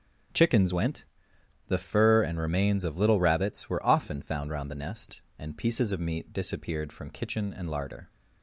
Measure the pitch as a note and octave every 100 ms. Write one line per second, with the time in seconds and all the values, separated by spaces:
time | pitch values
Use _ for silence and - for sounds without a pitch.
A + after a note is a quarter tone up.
0 | _ _ _ - E3+ A2+ F#2 F2 A#2+ -
1 | - _ _ _ _ _ _ F#2 - G#2+
2 | A2 A2+ D#2+ E2 D#2+ F2 G2+ G2 F2 D2+
3 | G#2+ G#2 F2 E2 G2+ - - F2+ A#2 D3+
4 | - C#2+ - D2+ D2+ D2 C#2+ C#2+ D2+ G#2+
5 | - - _ - D2+ D2+ A#2 - A2+ F#2
6 | E2 D#2+ - - F#2 D#2 - D#2 D2+ -
7 | D2 - - A2+ G2+ - E2+ D2 C#2 A1+
8 | F#2 _ _ _